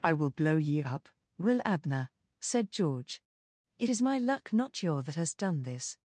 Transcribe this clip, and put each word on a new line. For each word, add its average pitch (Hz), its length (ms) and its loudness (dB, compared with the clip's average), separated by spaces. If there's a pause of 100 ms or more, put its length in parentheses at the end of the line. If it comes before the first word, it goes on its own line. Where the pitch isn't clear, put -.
"I 165 100 4
will 147 180 2
blow 156 260 2
ye 147 260 2
up, 131 240 -6 (300)
Will 240 260 2
Abner," 139 460 -2 (300)
said 233 320 0
George. 139 500 -2 (580)
"It 233 100 0
is 226 140 0
my 269 160 2
luck 262 340 -2
not 233 300 0
your 151 220 0
that 147 120 -8
has 165 200 -2
done 170 280 0
this. 127 340 -8 (200)